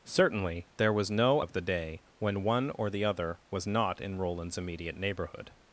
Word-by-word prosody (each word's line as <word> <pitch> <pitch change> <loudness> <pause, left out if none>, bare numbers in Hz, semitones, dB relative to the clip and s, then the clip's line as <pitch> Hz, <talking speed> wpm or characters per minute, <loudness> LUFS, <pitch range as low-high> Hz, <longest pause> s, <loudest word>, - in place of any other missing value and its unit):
Certainly 90 -4 +3
there 110 -2 +5
was 105 -1 +1
no 125 +8 +5
of - - -3
the 95 - -1
day 85 -3 -3 0.2
when 100 -2 0
one 125 +6 +2
or 110 -2 -2
the 100 +1 -1
other 85 -4 -1
was 95 -1 -3
not 110 +2 +1
in 95 -1 -6
Roland's 85 -1 -3
immediate 85 -2 -6
neighborhood. 100 0 -4
95 Hz, 190 wpm, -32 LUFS, 85-105 Hz, 0.2 s, there